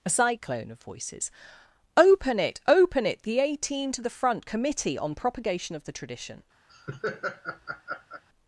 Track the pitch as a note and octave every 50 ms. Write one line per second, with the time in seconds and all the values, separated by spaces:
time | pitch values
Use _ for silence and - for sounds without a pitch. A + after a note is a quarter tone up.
0 | _ F3+ - - B3 B3 A#3+ A#3 - - B2+ A#2 A2 A2+ A2+ - - - F#2 -
1 | - - - - - - _ - - - - - - _ _ _ _ _ _ -
2 | E4+ F#4+ G4 - - C4 A#3+ G3+ E3 A#2+ - - _ - D4 F#4+ F3+ F4 - C4+
3 | A3 F3 A#2+ _ - G#3+ A3 B3+ C#4 D4+ D4 C#4+ - - C#4+ C#4 C#4 C4+ B3+ -
4 | A3+ A#3+ - - - B3 A#3 F3 - - - A3 A#3+ D4 - - - F#3 C#3 -
5 | - D3+ - - - B3 - - A3+ G#3+ F3+ F3+ - - F3 D3 _ - - -
6 | - A2 A#2+ - - - A2+ - - _ _ _ _ _ - - - - - -
7 | - - - - - C#5+ - - - - - - _ - - - _ - - -
8 | _ _ - - _ _ _ _ _